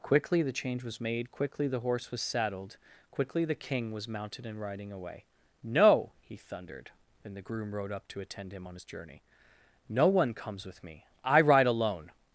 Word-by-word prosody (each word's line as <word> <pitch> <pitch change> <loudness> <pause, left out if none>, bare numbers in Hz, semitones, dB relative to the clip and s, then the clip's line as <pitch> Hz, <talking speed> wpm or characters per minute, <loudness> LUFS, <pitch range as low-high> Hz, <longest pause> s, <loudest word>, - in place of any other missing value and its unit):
Quickly 150 +5 +3
the 140 -4 -2
change 125 0 -5
was 115 -2 -9
made, 115 +1 -4
quickly 140 +1 -3
the 130 -3 -3
horse 125 0 -3
was 120 - -4
saddled, 100 -5 -3 0.3
quickly 165 +5 -1
the 155 -2 -2
king 120 -5 -5
was 105 +1 -7
mounted 105 +3 -9
and 110 -1 -9
riding 100 0 -9
away. 90 -3 -12 0.4
"No!" - - +6
he - - -14
thundered, - - -13 0.3
and 100 -2 -13
the 100 - -11
groom 105 0 -7
rode 100 0 -6
up 100 - -9
to - - -10
attend 95 0 -11
him 95 -2 -12
on 90 0 -14
his 90 +1 -15
journey. - - -14 0.6
"No 130 +10 +4
one 180 -11 +3
comes 105 -2 -10
with 95 -1 -16
me! 80 -3 -17 0.2
I 150 +5 +8
ride 140 -4 +8
alone!" 110 -9 -1
115 Hz, 195 wpm, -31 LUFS, 100-130 Hz, 0.6 s, I